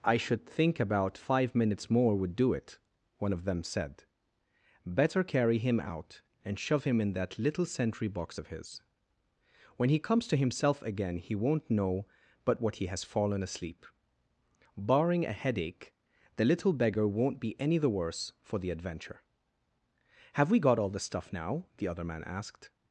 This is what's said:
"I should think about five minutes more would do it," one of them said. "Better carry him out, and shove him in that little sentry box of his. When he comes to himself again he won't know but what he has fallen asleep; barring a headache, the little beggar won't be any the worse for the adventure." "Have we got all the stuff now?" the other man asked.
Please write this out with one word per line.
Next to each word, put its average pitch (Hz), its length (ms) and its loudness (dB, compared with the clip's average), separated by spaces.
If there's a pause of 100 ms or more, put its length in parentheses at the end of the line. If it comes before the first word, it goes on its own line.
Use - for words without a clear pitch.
"I 113 140 12
should - 280 -2
think 165 340 2
about 98 380 2
five 131 360 2
minutes 110 360 2
more 117 260 6
would 90 200 0
do 120 180 4
it," - 260 -6 (400)
one 101 140 0
of 87 120 -4
them 90 180 -2
said. 73 420 -6 (800)
"Better 139 380 0
carry 117 360 2
him 117 200 0
out, - 420 -10 (220)
and 98 140 -6
shove 147 280 -2
him 120 180 0
in 101 140 0
that 92 240 -6
little 156 280 -2
sentry 113 400 -4
box 92 320 -8
of - 120 -12
his. - 340 -14 (920)
When 123 120 2
he 151 180 2
comes 226 200 0
to 151 100 2
himself 139 460 0
again 98 340 -4
he 98 180 -6
won't 135 360 -2
know 98 360 0 (380)
but 120 160 0
what 110 160 -2
he 95 100 -4
has 95 160 -8
fallen 101 400 -2
asleep; - 440 -10 (920)
barring 151 480 2
a - 80 -4
headache, 101 600 -4 (400)
the 110 100 0
little 170 300 2
beggar 107 320 0
won't 113 340 -2
be 113 180 -8
any 160 200 0
the 147 100 2
worse 87 440 -4 (100)
for - 160 -6
the 90 100 -4
adventure." 82 540 -10 (1120)
"Have 147 160 2
we 240 80 4
got 127 200 4
all 101 120 -2
the 98 80 -6
stuff - 340 -8
now?" 98 360 -8 (100)
the 101 80 -4
other 85 180 -6
man 80 200 -8
asked. - 440 -12 (220)